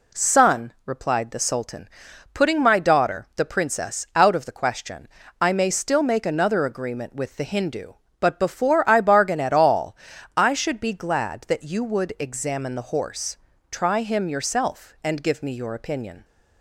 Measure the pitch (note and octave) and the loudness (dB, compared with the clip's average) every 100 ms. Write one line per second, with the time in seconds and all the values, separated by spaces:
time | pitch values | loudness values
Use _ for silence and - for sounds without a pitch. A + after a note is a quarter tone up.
0 | _ - - C4+ A#3+ B2 A#2+ _ - - | _ -4 2 6 6 4 -4 _ -10 -6
1 | - A#2+ A#2 A#2+ - B2 A2+ - - - | -2 -2 -2 -4 -2 -2 -6 -12 -16 -20
2 | - - - - D4 D#4+ B3 G#3 E3+ D3+ | -20 -20 -20 0 2 4 4 4 6 4
3 | A2 F#2+ - - D3+ - D3+ - F#2 - | 4 -4 -10 -4 -2 -2 -2 -4 -6 -8
4 | - E3 F#3+ F3 - - C3 - - F2+ | -4 4 4 4 -6 -4 -4 -4 -12 -14
5 | - - - _ F3 F#3+ F#3+ F3+ - C#4+ | -16 -20 -20 _ 0 2 0 -2 0 0
6 | C#4+ A3+ F#3+ D#3 G3 G#3 C#3 A#2+ B2+ A#2+ | 2 0 -2 -2 0 0 -2 -4 -8 -6
7 | A#2 C#3 C3 - C#3+ G3+ F#3 A#2 F2+ - | -10 -8 -8 -6 -4 -2 -4 -6 -14 -20
8 | _ _ F3 - F#3 - B3+ D#4+ - A3+ | _ _ -2 0 -4 0 2 2 4 4
9 | G3+ G3+ F#3+ D#3 C#3 D3 D#3 G#2 C2+ _ | 6 4 4 -2 2 4 4 4 -4 _
10 | - - - - G#3+ C#4 - A#3 A3+ F#3+ | -20 -20 -6 0 2 2 -4 -4 -6 -6
11 | E3+ D#3 G#2+ D#2 - D#3+ D3 F#3+ A#3+ G#3 | -2 -2 -2 -8 -4 -4 -4 -6 -2 -2
12 | F3+ - C3+ B2+ D3+ C#3 C3+ B2+ B2 D3+ | -4 -6 -8 -6 -6 -4 -6 -8 -6 -6
13 | - - - - _ _ _ - F3 G#3+ | -6 -8 -10 -12 _ _ _ -4 -2 -2
14 | A3 A3 F3+ C#3 - A#3+ C4 - - _ | -2 -2 -2 -4 -2 -2 -2 -6 -20 _
15 | D#3 D#3 D#3 C#3+ C#3+ B2 A#2 A2+ - C#3+ | -6 -2 -2 -2 -6 -6 -8 -8 -6 -6
16 | G#2+ F2+ _ _ _ _ | -6 -14 _ _ _ _